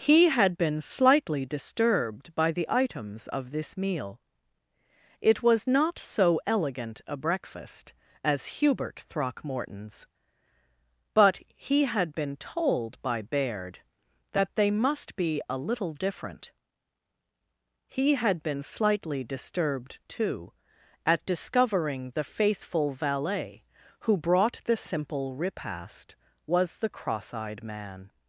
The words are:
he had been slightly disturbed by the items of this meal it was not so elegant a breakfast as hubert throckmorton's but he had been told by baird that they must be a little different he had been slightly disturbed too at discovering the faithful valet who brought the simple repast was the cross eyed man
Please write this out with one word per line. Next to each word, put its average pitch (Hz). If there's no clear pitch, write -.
he 330
had 214
been 156
slightly 254
disturbed 143
by 160
the 160
items 117
of 127
this 151
meal 160
it 220
was 233
not 285
so 175
elegant 135
a -
breakfast -
as -
hubert 240
throckmorton's 127
but -
he 285
had 208
been 139
told 160
by 120
baird 107
that -
they 208
must 240
be 160
a 131
little 170
different 143
he 277
had 220
been 139
slightly 202
disturbed 135
too 123
at 165
discovering 165
the 151
faithful 175
valet 139
who 214
brought 180
the 226
simple 139
repast 127
was 175
the 220
cross -
eyed 107
man 101